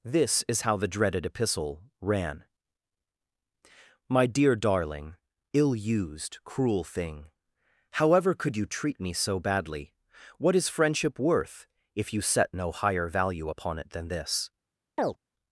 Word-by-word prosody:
This 125 Hz, +8 st, +3 dB
is 120 Hz, -2 st, +2 dB
how 110 Hz, -3 st, +2 dB
the 105 Hz, +2 st, -1 dB
dreaded 90 Hz, -, 0 dB
epistle 75 Hz, +3 st, -2 dB, 0.2 s
ran: 90 Hz, -6 st, -2 dB, 1.6 s
'My 130 Hz, 0 st, +6 dB
dear 135 Hz, +2 st, +4 dB
darling, 85 Hz, -7 st, -1 dB, 0.4 s
ill 145 Hz, -2 st, +4 dB
used, 100 Hz, -8 st, -4 dB
cruel 115 Hz, -9 st, 0 dB
thing, 80 Hz, -3 st, -8 dB, 0.6 s
'However 180 Hz, +4 st, +5 dB
could 150 Hz, -7 st, -3 dB
you 105 Hz, -, -1 dB
treat 150 Hz, +5 st, -4 dB
me 90 Hz, -1 st, -5 dB
so 95 Hz, +2 st, +1 dB
badly? 80 Hz, -6 st, -3 dB, 0.5 s
What 180 Hz, +5 st, +4 dB
is 185 Hz, -4 st, +4 dB
friendship 155 Hz, -2 st, +1 dB
worth, -, -, 0 dB, 0.3 s
if 105 Hz, +1 st, -4 dB
you 105 Hz, -, -1 dB
set -, -, +3 dB
no 90 Hz, -2 st, -4 dB
higher 90 Hz, -2 st, 0 dB
value 95 Hz, -4 st, -1 dB
upon 80 Hz, -, -6 dB
it -, -, -13 dB
than 85 Hz, 0 st, -9 dB
this? 85 Hz, -4 st, -2 dB
100 Hz, 135 wpm, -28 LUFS, 85-130 Hz, 1.6 s, My